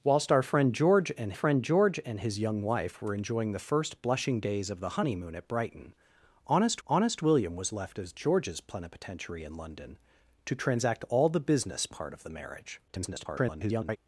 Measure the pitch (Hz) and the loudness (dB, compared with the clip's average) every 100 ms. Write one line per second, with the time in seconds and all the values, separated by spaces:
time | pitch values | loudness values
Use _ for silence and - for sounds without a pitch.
0 | 143 143 - 139 131 151 135 110 160 196 | 4 4 6 4 6 4 4 4 4 4
1 | 165 - 107 92 156 139 117 170 208 165 | 2 -4 -6 0 2 2 4 4 4 2
2 | - 107 110 101 110 107 101 117 85 - | -6 -4 -4 0 0 0 0 0 -2 -6
3 | 107 101 101 113 107 101 - 147 160 - | -4 -4 -2 -2 -2 -4 0 0 0 -4
4 | 117 127 - 117 104 101 95 92 92 - | -2 0 0 0 0 -2 -4 -6 -4 -2
5 | 160 90 87 85 _ 117 117 82 - _ | -2 -2 -6 -10 _ -4 -4 -8 -20 _
6 | _ _ _ _ - 156 233 - - 156 | _ _ _ _ 2 4 4 0 0 2
7 | 226 - 156 151 90 87 95 107 95 - | 2 2 4 4 2 -4 -6 -6 -6 -8
8 | 90 - 143 185 113 80 - 98 87 - | -10 -4 2 2 0 -10 -10 -10 -10 -12
9 | - 87 - 82 78 80 80 76 67 - | -12 -10 -10 -10 -10 -10 -12 -12 -14 -18
10 | _ _ _ _ - 127 - 120 120 113 | _ _ _ _ -8 -2 0 2 2 0
11 | - 120 160 165 143 147 98 - - - | 0 2 4 2 2 2 2 -4 -6 -6
12 | 76 - 82 80 65 71 - - _ 95 | -10 -10 -12 -10 -10 -14 -16 -20 _ -8
13 | 92 85 - 78 120 78 104 113 107 110 | -6 -8 -8 -2 -2 0 -2 -2 -4 -6